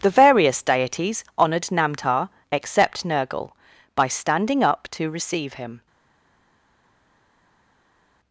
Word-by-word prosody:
The 200 - +4
various 265 - +6
deities 165 - -1
honoured 170 +3 +1
Namtar, 150 -3 0 0.2
except 170 +7 +1
Nergal, 150 -7 -4 0.5
by 135 -2 +4
standing 210 - -1
up - - +1
to 160 -3 -5
receive 160 -4 -5
him. 120 -2 -13
160 Hz, 95 wpm, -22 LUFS, 135-185 Hz, 0.5 s, various